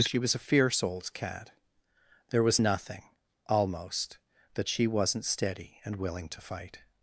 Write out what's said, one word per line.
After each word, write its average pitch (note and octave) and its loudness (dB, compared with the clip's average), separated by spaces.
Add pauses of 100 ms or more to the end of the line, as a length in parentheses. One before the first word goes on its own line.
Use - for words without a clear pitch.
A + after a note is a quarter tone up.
She B2+ 0
was B2 0
a A2 -6
fierce C3 2
old F#2 -4
cat. F#2 -8 (760)
There A#2 4
was A2+ 4
nothing, G2+ 0 (440)
almost, F#2 0 (360)
that G2+ -2
she A#2 2
wasn't G#2+ 0
steady - -4
and G#2 -4
willing F2 -4
to - -12
fight. - -12 (220)